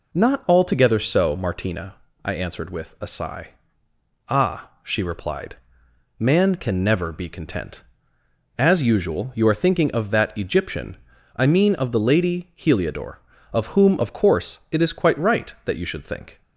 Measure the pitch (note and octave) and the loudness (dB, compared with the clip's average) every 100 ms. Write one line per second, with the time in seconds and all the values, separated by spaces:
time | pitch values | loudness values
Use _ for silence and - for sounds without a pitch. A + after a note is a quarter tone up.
0 | _ E3 A#3 C4+ - F3+ F3+ C3+ B2+ A2 | _ 0 2 2 4 4 4 4 4 4
1 | - G2+ E2 E2 F2+ - F#2+ E2 F#2+ - | 2 2 2 0 -4 -4 -6 -6 -10 -16
2 | _ _ - E2+ F2+ - F2 F2 D#2+ - | _ _ -8 -4 -6 -6 -8 -8 -10 -10
3 | - - F2 F2+ - _ _ _ _ _ | -6 -6 -6 -8 -16 _ _ _ _ _
4 | _ _ - C#3 A#2+ - - _ - - | _ _ -4 -2 -2 -4 -16 _ -8 -4
5 | F2 E2 D#2+ C#2 - - _ _ _ _ | -4 -4 -8 -8 -12 -18 _ _ _ _
6 | _ _ A2+ D#3+ F#3+ F3+ - F#2 G2 G#2+ | _ _ 2 4 2 0 -2 0 0 0
7 | E2 D#2 F2 - D#2+ - G1+ - _ _ | -2 -8 -10 -10 -10 -10 -10 -16 _ _
8 | _ _ _ _ _ - C#3+ F3+ A#2+ G#2+ | _ _ _ _ _ 0 2 4 4 2
9 | F2 D2+ B2 A2+ A2 G#2 F#3 F3 D3+ A#2 | 0 -6 -6 2 2 4 2 2 0 0
10 | G#2 G#2+ G#2+ - F#2+ F#3 F#3+ D#2+ A1+ - | 0 0 0 -4 0 0 0 -10 -10 -14
11 | - _ _ - C3 F3 G#3 F#3+ B2+ A#2 | -20 _ _ 0 2 4 4 2 0 0
12 | A2 D#3+ F3 F3 - _ - G#2 E2 C#2+ | 4 2 2 -4 -8 _ 2 2 0 -4
13 | - - _ _ _ A2+ - G3 G3 F#3+ | -10 -14 _ _ _ -4 0 4 4 4
14 | G2+ - G3+ G2+ - - _ D#3 E3 - | -2 2 2 2 0 -10 _ -2 -2 0
15 | E3 C#3 F3+ G#3+ - - - D2 E2+ D#2 | 0 2 0 0 -4 -10 -6 -4 -6 -8
16 | - - - - _ | -8 -10 -10 -20 _